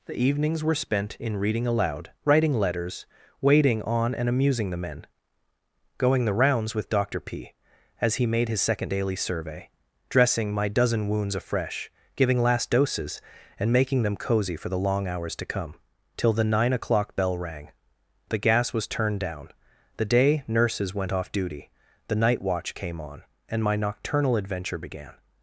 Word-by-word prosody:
The - - -7
evenings 150 +5 +1
were 160 +1 +2
spent 105 -7 -2
in 110 -3 -4
reading 110 +4 0
aloud, 100 -11 -1
writing 150 0 +5
letters, 90 -4 -2 0.3
waiting 140 -6 +5
on 115 +2 0
and 120 - -2
amusing 125 -5 +1
the 90 - -4
men, 85 0 -8 0.9
going 125 -1 +3
the 105 - +1
rounds 115 -2 +3
with 110 -1 -4
Doctor 100 -2 0
P, - - -10 0.5
as 115 -1 +3
he 125 - +1
made 115 0 +1
his 110 -4 +1
second - - -1
daily 95 -1 -2
survey, 80 -4 -5 0.4
dressing 120 -4 +4
my 105 0 0
dozen 115 -1 +1
wounds 105 -1 -1
afresh, 95 - -4 0.2
giving 130 -2 +3
last 120 0 +2
doses, 120 - +1 0.4
and 110 +4 +1
making 130 0 +3
them 105 -1 -1
cozy 105 -7 0
for - - -7
the 90 0 -2
long 95 0 0
hours 85 -2 -4
to - - -7
come, - - -6 0.4
till 115 -1 +3
the 110 0 +1
nine 110 +3 +2
o'clock 110 -3 0
bell 95 -2 +1
rang, 80 -4 -8 0.6
the 110 - -1
gas 115 +3 +3
was 110 -2 -1
turned 105 -3 -1
down, 80 -7 -7 0.5
the 110 - 0
day 135 +6 +4
nurses 110 -4 +1
went 95 -2 -3
off 95 -1 -3
duty, 90 -8 -4 0.4
the - - -1
night 115 +2 +3
watch 90 -2 -2
came 85 -3 -7
on, 75 -1 -12 0.2
and 110 -1 -1
my 105 0 +2
nocturnal 120 - 0
adventure 95 -3 -4
began. - - -12
110 Hz, 170 wpm, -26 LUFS, 95-120 Hz, 0.9 s, writing